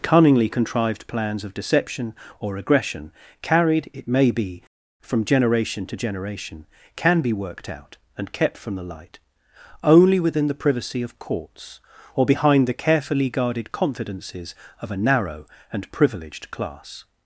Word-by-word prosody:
Cunningly 145 -9 +6
contrived 115 -2 -2
plans 105 -3 -4
of 100 -2 -10
deception 115 +2 -1 0.3
or 100 -2 -6
aggression, 100 - 0 0.3
carried, 160 -2 +2
it 135 -2 -14
may 130 0 +4
be, 95 -7 -5 0.4
from 110 -2 -2
generation 115 -6 +1
to - - -8
generation, 95 -7 -7 0.3
can 170 0 +3
be 120 -5 -1
worked 100 -4 -8
out - - -13 0.2
and - - -7
kept - - -1
from 100 - -8
the 95 - -8
light 85 -1 -14 0.6
only 180 +5 +8
within 160 -3 +1
the 145 -1 -4
privacy 125 -3 -1
of 120 -1 -8
courts - - -9 0.3
or 130 - +3
behind 140 -1 +4
the 125 - -1
carefully 145 -3 +1
guarded 120 -3 -3
confidences 95 -8 -5 0.3
of 120 - -9
a 100 - -5
narrow 100 - 0 0.3
and - - -7
privileged 80 -1 -1
class. - - -10
120 Hz, 145 wpm, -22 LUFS, 100-140 Hz, 0.6 s, only